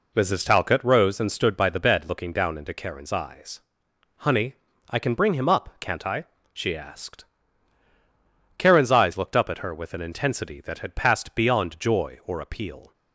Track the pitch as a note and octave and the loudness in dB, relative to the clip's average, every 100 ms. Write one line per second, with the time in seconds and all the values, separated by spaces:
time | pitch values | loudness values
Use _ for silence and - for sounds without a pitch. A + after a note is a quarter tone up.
0 | _ A2+ F#2+ F#2+ - G2+ - C3+ B2 B2+ | _ 0 0 -2 4 4 4 0 4 4
1 | G2 G2+ G#2 - A#2 F#2+ F#2+ F2 B2 F#2 | 4 0 -4 0 0 2 -2 2 2 2
2 | - F2 F2 F2+ F2 D#2 D2 E2+ F#2+ C#2 | -2 -6 -4 -2 -2 -4 -10 -10 -10 -10
3 | D2 F#2+ C#2+ C2+ - - _ _ _ _ | -6 -6 -6 -14 -18 -18 _ _ _ _
4 | _ _ D3 A#2+ A#2+ _ _ _ _ A#2+ | _ _ 0 0 0 _ _ _ _ -4
5 | B2+ A#2 G#3 D3+ C3+ F#3 - _ - E2+ | -2 0 0 2 2 0 -2 _ -8 -6
6 | F#2+ A2+ - _ _ - F#2+ D#2+ D2 - | -4 -6 -8 _ _ -6 -6 -6 -10 -16
7 | - - - _ _ _ _ _ _ _ | -18 -18 -20 _ _ _ _ _ _ _
8 | _ _ _ _ _ - F#3 E3+ B2 B2 | _ _ _ _ _ 2 6 6 6 6
9 | F#2 F#2+ F#2 B2 - - F#2+ D#2 E2 F2 | 4 0 0 0 0 -4 -8 -8 -8 -8
10 | E2+ E2 C#3+ - F#2 C#2+ - E2 G2+ - | -8 -4 -4 -2 -8 -10 -10 -10 -8 0
11 | B2+ A2+ - - A2+ A#2+ F2 - A#2 G#2+ | 2 2 -2 -2 2 2 -2 -4 0 0
12 | C#2+ B1+ - E2+ D2 - G2 C2 G#1+ _ | -2 -8 -8 -8 -8 -10 -10 -12 -20 _
13 | _ | _